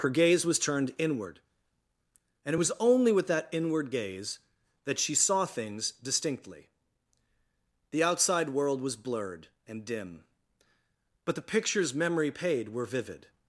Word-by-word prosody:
Her 140 Hz, -, +2 dB
gaze 170 Hz, +4 st, +5 dB
was 170 Hz, -, +4 dB
turned 140 Hz, -3 st, -1 dB
inward; 160 Hz, -3 st, -3 dB, 1.0 s
and 145 Hz, +3 st, -2 dB
it -, -, +2 dB
was 170 Hz, 0 st, +2 dB
only 240 Hz, 0 st, +6 dB
with 185 Hz, -3 st, +3 dB
that 160 Hz, -3 st, -1 dB
inward 160 Hz, -4 st, -2 dB
gaze 100 Hz, -5 st, -5 dB, 0.5 s
that -, -, -3 dB
she 150 Hz, -, +1 dB
saw 190 Hz, +7 st, +5 dB
things 110 Hz, -, -4 dB
distinctly. 135 Hz, +1 st, -4 dB, 1.2 s
The 155 Hz, +2 st, +1 dB
outside 175 Hz, -2 st, +3 dB
world 140 Hz, -1 st, 0 dB
was 130 Hz, -2 st, -4 dB
blurred 105 Hz, -9 st, -7 dB, 0.2 s
and 110 Hz, 0 st, -12 dB
dim, 100 Hz, -8 st, -9 dB, 1.0 s
but -, -, -2 dB
the -, -, -7 dB
pictures 205 Hz, -, 0 dB
memory 160 Hz, 0 st, +1 dB
paid 120 Hz, -10 st, -3 dB
were 120 Hz, 0 st, -4 dB
vivid. 125 Hz, -2 st, -7 dB
145 Hz, 140 wpm, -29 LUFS, 120-170 Hz, 1.2 s, only